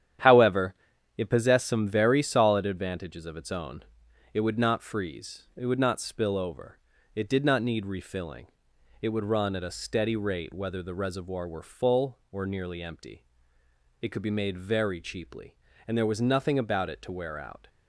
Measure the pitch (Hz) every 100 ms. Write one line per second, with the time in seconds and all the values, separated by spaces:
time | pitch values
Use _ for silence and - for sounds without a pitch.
0 | _ - 131 123 110 95 92 - _ _
1 | _ - 110 120 117 127 - 113 104 104
2 | 110 143 143 131 107 101 98 92 92 87
3 | 90 85 82 80 78 92 76 - - -
4 | - _ _ 107 110 110 117 117 - 107
5 | 90 58 - - _ - 123 127 131 -
6 | - - 107 98 90 78 85 - _ _
7 | _ - 104 135 143 131 120 113 98 95
8 | - 95 85 64 82 _ _ _ _ -
9 | 113 110 104 110 101 95 87 - - 117
10 | 107 113 101 90 80 92 98 92 87 90
11 | 95 92 90 92 87 80 - - 123 123
12 | 135 - _ 98 95 98 90 87 85 80
13 | - - _ _ _ _ _ _ _ _
14 | 113 107 104 104 101 92 92 110 107 87
15 | - 92 - - - _ _ _ - 113
16 | 110 107 120 135 156 139 110 101 87 76
17 | - 90 85 76 64 50 - _